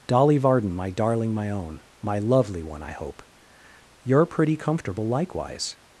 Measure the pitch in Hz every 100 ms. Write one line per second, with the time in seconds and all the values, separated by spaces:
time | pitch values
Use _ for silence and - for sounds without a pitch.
0 | - 123 143 147 135 127 104 90 95 92
1 | 110 117 113 110 104 104 82 78 _ _
2 | 104 104 107 131 104 87 78 76 76 -
3 | 76 - - _ _ _ - - _ _
4 | 123 135 165 - 156 156 - 160 - 95
5 | 110 127 180 82 71 62 - - _ _